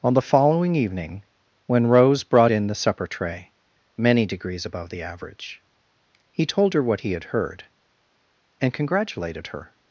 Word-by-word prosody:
On 125 - +2
the 130 -1 +2
following 160 +5 +3
evening, 95 - -4 0.4
when 120 -1 +3
Rose 125 +3 +6
brought 115 -2 +5
in 105 -2 0
the 105 - -5
supper - - -1
tray, 85 +1 -8 0.5
many 120 -1 +3
degrees 90 -2 -8
above 85 -1 -10
the 90 - -10
average, 85 +1 -13 0.7
he 165 - -1
told 195 +2 +1
her 150 - +3
what 110 -6 -1
he 100 - -4
had 85 -3 -9
heard, - - -4 1.0
and 130 -1 0
congratulated 145 - -4
her. - - -14
115 Hz, 155 wpm, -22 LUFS, 90-140 Hz, 1.0 s, Rose